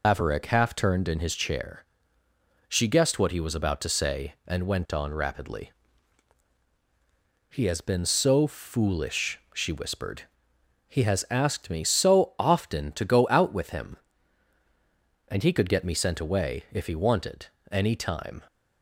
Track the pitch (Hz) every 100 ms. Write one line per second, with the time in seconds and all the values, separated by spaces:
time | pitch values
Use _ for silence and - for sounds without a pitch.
0 | 107 101 85 73 - 117 117 - 101 92
1 | 87 78 82 - - 69 - - _ _
2 | _ _ _ _ _ _ _ - 117 156
3 | 165 - 92 90 80 78 78 73 82 -
4 | 73 69 69 - - 90 90 95 85 76
5 | 73 76 71 - 67 53 50 _ _ _
6 | _ _ _ _ _ _ _ _ _ _
7 | _ _ _ _ _ - 104 85 - 92
8 | 85 - 135 135 151 - - 120 104 87
9 | 69 - - - _ - - 78 - -
10 | 50 - - _ _ _ _ _ _ 143
11 | 107 98 - 127 143 - - 80 80 -
12 | 190 190 - - 120 170 - 78 73 -
13 | 98 123 - 135 185 98 - 73 - -
14 | _ _ _ _ _ _ _ _ _ _
15 | _ _ _ 101 165 175 90 92 87 80
16 | 92 82 80 95 71 62 - 98 - 80
17 | 107 107 - - - _ _ 95 104 113
18 | - 82 - - - _ _ _